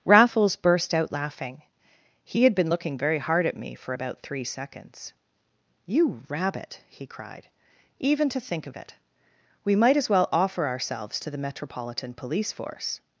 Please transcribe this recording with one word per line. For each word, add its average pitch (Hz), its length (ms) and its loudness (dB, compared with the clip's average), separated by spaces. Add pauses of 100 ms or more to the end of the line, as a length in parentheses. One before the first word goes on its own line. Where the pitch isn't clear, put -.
Raffles 208 500 6
burst 175 380 2
out 160 180 0
laughing; 147 500 -8 (600)
he 233 200 2
had 247 120 6
been 165 160 2
looking 156 280 -2
very 147 220 0
hard 165 260 2
at - 120 0
me 120 180 -10
for - 180 -10
about 127 320 -6
three 135 220 -8
seconds. - 720 -14 (720)
"You 190 440 0
rabbit," 170 600 -6
he - 180 -12
cried, 104 420 -16 (500)
"even 285 300 2
to 247 120 -2
think - 260 -6
of 131 100 -12
it! - 200 -16 (680)
We 202 100 4
might 240 220 6
as 277 120 0
well 185 220 4
offer 170 360 0
ourselves 120 540 -6
to 151 100 -8
the 143 80 -8
Metropolitan 127 760 -8
Police 160 380 -2
Force. - 480 -8 (200)